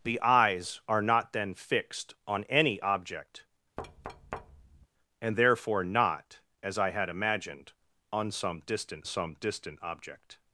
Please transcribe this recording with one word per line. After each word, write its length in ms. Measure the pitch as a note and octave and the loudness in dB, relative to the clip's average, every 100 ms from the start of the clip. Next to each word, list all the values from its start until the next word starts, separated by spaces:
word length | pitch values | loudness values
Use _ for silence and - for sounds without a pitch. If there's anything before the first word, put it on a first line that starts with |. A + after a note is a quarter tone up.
The 160 | A2+ A#2 | -2 0
eyes 600 | A#2 B2 A2 F2+ F2 - - | 6 8 6 2 -6 -12 0
are 140 | A2 | 2
not 300 | G#2 A#2 G#2+ | 4 4 2
then 200 | A2 G2+ | -4 -4
fixed 600 | F2+ - B2 - - - - - | -8 -2 -2 -2 -12 -14 -16 -4
on 160 | G2+ | -4
any 360 | G#2 C3+ D#3 G2 | 2 2 2 2
object, 640 | G2 G2 F2+ D#2+ - - _ _ _ - - - - - - - - - - - _ _ _ _ | 0 -2 -4 -12 -14 -20 _ _ _ -14 -14 -14 -16 -16 -14 -14 -14 -20 -20 -20 _ _ _ _
and 160 | A2+ A2 | -4 4
therefore 480 | A#2+ A#2 - G#2 | 4 4 0 -2
not, 560 | F2+ A2+ G#2 D#2 _ - _ _ | 0 2 2 0 _ -20 _ _
as 160 | G2 G2+ | -6 -2
I 120 | F#2+ | -2
had 200 | F#2+ F2+ | 0 -4
imagined, 640 | F2 G#2+ G#2+ F2 C#2+ C#2+ _ _ _ _ | -2 -2 -2 -6 -14 -18 _ _ _ _
on 180 | G#2+ G#2+ | -4 -4
some 300 | - G2 E2+ | -4 -6 -6
distant 400 | - A2 - D#2 | -6 -6 -6 -12
some 300 | - - E2+ D2 | -8 -6 -6 -4
distant 420 | G#2+ - - D2 | -6 -6 -12 -12
object. 580 | F2 D#2 - C#2 _ - _ | -10 -10 -12 -18 _ -20 _